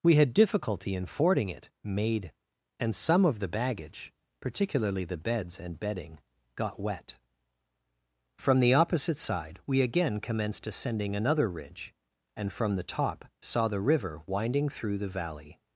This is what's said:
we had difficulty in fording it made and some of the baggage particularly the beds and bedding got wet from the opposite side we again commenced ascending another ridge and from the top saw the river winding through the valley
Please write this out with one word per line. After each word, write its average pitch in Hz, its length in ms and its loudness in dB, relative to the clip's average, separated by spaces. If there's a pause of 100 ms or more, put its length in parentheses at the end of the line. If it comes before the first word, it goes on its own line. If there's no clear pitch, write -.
we 170 120 6
had 143 180 6
difficulty 123 600 2
in 92 100 -2
fording 143 440 2
it 73 200 -12 (140)
made 104 500 -2 (460)
and 113 160 0
some 190 280 4
of 131 160 2
the 101 80 -2
baggage 98 640 -4 (280)
particularly 107 680 0
the 85 120 -4
beds 95 420 -4
and 87 200 -8
bedding 87 400 -6 (360)
got 110 240 -4
wet 101 380 -6 (1160)
from 131 240 4
the 123 140 6
opposite 151 440 2
side 82 500 -4
we 135 140 2
again 127 380 0
commenced 110 460 -2
ascending 104 500 -2
another 123 320 2
ridge 80 460 -10 (420)
and 101 160 -2
from 104 240 0
the 92 80 -2
top 110 420 -4 (140)
saw 113 280 0
the 101 120 -2
river 98 460 0
winding 120 420 0
through 104 300 -2
the 101 100 -2
valley 82 540 -8 (140)